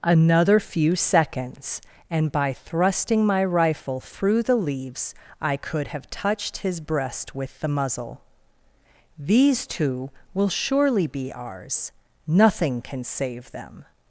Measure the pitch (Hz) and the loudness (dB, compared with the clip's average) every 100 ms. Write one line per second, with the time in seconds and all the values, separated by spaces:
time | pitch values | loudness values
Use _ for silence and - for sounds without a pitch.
0 | 170 165 165 165 175 208 - 170 156 180 | 4 6 6 6 6 4 2 0 2 2
1 | - 180 151 131 123 - - - - - | 2 2 2 -4 -8 -12 -14 -14 -14 -20
2 | _ 165 156 151 139 135 - 165 185 185 | _ -2 0 0 -2 -4 -6 0 0 0
3 | - 220 214 190 190 175 165 151 - 131 | 0 2 2 2 2 2 2 0 -6 -8
4 | - - 196 226 233 247 160 135 131 127 | -8 -2 0 2 2 0 0 -4 -6 -10
5 | - - - - 151 139 - 156 143 143 | -12 -12 -20 -6 -4 -4 -4 -4 -4 -8
6 | - - 202 214 - - 196 170 151 156 | -10 -6 -4 -4 -6 -6 -6 -6 -4 -4
7 | 131 - - 135 135 - 151 143 135 - | -4 -8 -10 -8 -8 -6 -4 -2 -2 -4
8 | 117 123 _ _ _ _ _ _ _ _ | -8 -12 _ _ _ _ _ _ _ _
9 | _ - 143 220 285 254 - - 147 127 | _ -12 2 4 6 2 -4 -2 -2 -2
10 | 135 - - 190 202 - - 277 285 226 | -8 -12 -8 -2 0 -2 0 2 2 2
11 | 156 139 127 120 120 92 - - - _ | 0 -4 -8 -8 -12 -12 -10 -8 -10 _
12 | _ _ - 175 220 - 151 123 - 135 | _ _ 2 6 6 4 -2 -2 -6 -10
13 | 120 - 131 120 123 127 82 - - _ | -8 -6 -6 -6 -12 -14 -14 -18 -20 _
14 | _ | _